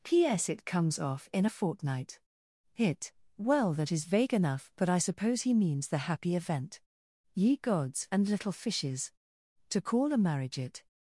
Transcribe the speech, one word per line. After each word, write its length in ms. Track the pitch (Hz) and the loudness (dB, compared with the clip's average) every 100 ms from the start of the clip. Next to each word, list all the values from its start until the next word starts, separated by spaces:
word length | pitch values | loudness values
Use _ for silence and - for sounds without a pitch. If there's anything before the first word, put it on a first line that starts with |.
"P 220 | - 339 | 2 4
S 240 | 330 190 - | 4 2 0
It 160 | 156 | -4
comes 340 | - 180 165 - | -2 0 2 0
off 300 | 143 135 - | -2 -4 -4
in 140 | 190 | 0
a 60 | 208 | 0
fortnight." 680 | - 185 - 143 131 131 - _ _ _ _ _ | 0 -4 -2 -4 -4 -6 -14 _ _ _ _ _
"'Hit,' 380 | - 220 - - _ - - | 0 0 0 -8 _ -20 -6
well 360 | 214 285 208 | 0 2 2
that 180 | 151 151 | 0 0
is 140 | 165 170 | -2 0
vague 280 | 196 254 | 2 2
enough, 380 | 226 160 135 - - | 2 2 0 -6 -2
but 140 | 180 | 2
I 80 | 180 | 2
suppose 440 | 180 - 214 247 | 0 -2 -2 0
he 120 | 254 | 2
means 340 | 233 180 143 - | 2 2 0 -2
the 100 | 147 143 | -4 -2
happy 260 | 156 175 175 | -2 0 -2
event. 440 | 170 147 139 - _ _ _ _ _ | -2 -4 -6 -14 _ _ _ _ _
Ye 240 | - 214 277 | 0 2 2
gods 500 | - 185 131 - - | 0 0 0 -6 -2
and 160 | 190 202 | 0 2
little 240 | 208 202 | 0 -4
fishes! 600 | - 233 - 143 131 - _ _ _ _ _ _ | -4 -4 -4 -4 -6 -8 _ _ _ _ _ _
to 100 | 202 | -4
call 320 | - 233 285 | 0 0 2
a 60 | 277 | 2
marriage 400 | 185 143 131 - | 2 0 -4 -6
'it'! 260 | 127 - _ _ | -8 -10 _ _